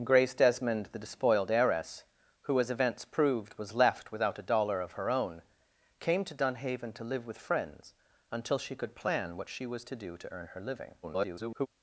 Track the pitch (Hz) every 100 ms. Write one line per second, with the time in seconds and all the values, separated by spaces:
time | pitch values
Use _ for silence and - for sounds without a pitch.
0 | 120 131 131 - 131 120 123 110 101 110
1 | 107 - 123 107 95 113 123 82 - -
2 | - _ _ _ - 131 120 120 127 -
3 | - - 147 120 101 - 104 110 123 -
4 | - 107 107 95 95 113 104 95 87 -
5 | 101 127 101 85 _ _ _ _ _ _
6 | - 180 196 143 135 123 135 127 117 107
7 | 117 131 117 110 - 165 82 73 - _
8 | _ _ _ 117 117 139 - 131 110 -
9 | 180 156 90 87 - - 123 120 - 123
10 | 98 87 - 90 85 92 107 131 - -
11 | 82 90 101 90 113 113 139 _